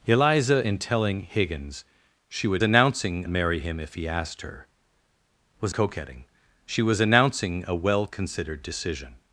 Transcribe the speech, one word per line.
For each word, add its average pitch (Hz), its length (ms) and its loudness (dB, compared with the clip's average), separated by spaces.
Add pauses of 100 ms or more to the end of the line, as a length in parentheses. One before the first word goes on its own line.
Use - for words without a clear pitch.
Eliza, 135 600 4
in 101 120 0
telling 101 460 -2
Higgins 82 600 -4 (460)
she - 180 -6
would 95 160 2
announcing 110 680 2
marry 85 320 0
him 82 180 -6
if 78 160 -10
he 80 140 -6
asked 82 340 -6
her, - 240 -16 (960)
was 104 120 -2
coquetting: 69 540 -4 (400)
she - 180 -2
was 110 160 2
announcing 110 680 4
a 92 80 -2
well 101 320 2
considered 82 560 -6
decision. 73 540 -8 (160)